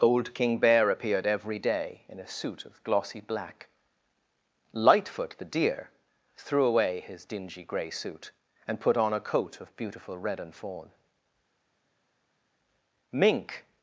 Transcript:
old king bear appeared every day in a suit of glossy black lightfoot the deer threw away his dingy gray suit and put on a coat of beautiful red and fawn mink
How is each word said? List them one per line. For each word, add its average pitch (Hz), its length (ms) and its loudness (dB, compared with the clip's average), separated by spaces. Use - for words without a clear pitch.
old 123 320 4
king 120 240 0
bear 117 320 6
appeared 98 380 0
every 104 320 -2
day 95 500 -4
in 95 100 -14
a 92 80 -14
suit - 380 -10
of - 180 -20
glossy 107 360 0
black 107 480 -8
lightfoot 113 680 2
the 95 60 -10
deer 110 460 -2
threw 143 260 0
away 104 380 2
his 92 240 -14
dingy 92 380 -10
gray 85 260 -4
suit - 420 -10
and 110 140 -4
put 120 160 4
on 110 160 2
a 107 80 0
coat 104 400 -2
of - 160 -18
beautiful 98 420 -8
red 95 220 -4
and 82 160 -12
fawn 90 360 -10
mink 151 540 2